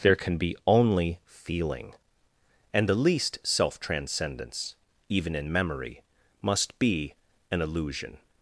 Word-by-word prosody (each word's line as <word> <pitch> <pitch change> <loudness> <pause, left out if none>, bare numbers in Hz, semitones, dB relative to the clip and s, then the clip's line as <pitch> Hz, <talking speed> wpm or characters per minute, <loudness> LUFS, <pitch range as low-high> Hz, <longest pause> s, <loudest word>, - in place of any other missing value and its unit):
There 95 -2 +8
can 90 -2 -3
be 85 +1 -2
only 95 -7 +5
feeling; 80 -2 -5 0.8
and 105 +1 +4
the 95 - +4
least 150 - +2
self - - +2
transcendence, 70 -2 -4 0.3
even 85 -5 0
in 75 +1 -4
memory, 85 -7 -2 0.4
must 100 0 +1
be 80 - +1 0.3
an 90 -3 0
illusion. 80 -3 -5
85 Hz, 120 wpm, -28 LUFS, 80-100 Hz, 0.8 s, There